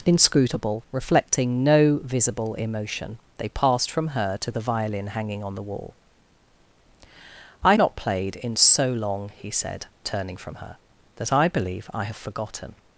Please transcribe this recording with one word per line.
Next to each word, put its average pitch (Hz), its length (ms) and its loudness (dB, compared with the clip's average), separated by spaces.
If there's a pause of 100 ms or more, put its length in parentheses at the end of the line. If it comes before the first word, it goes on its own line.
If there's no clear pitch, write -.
Inscrutable, 123 840 4
reflecting 127 720 2
no 151 400 6
visible 117 520 -2
emotion, 110 640 -6 (180)
they 110 120 -4
passed - 420 2
from 160 180 -2
her 104 280 -2
to - 140 -6
the 113 100 -4
violin 107 460 -2
hanging 104 360 -4
on 98 120 -6
the 101 60 -8
wall. 101 340 -8 (1700)
"I 196 140 6
not 208 200 4
played 98 400 -2
in 113 200 -6
so - 360 4
long," 101 440 -4
he 107 140 -10
said, 92 360 -6 (180)
turning 95 320 -4
from - 200 -12
her, - 200 -14 (400)
"that 113 160 -2
I 151 160 4
believe 95 460 -2
I 107 100 -4
have 107 120 -8
forgotten." - 580 -10 (220)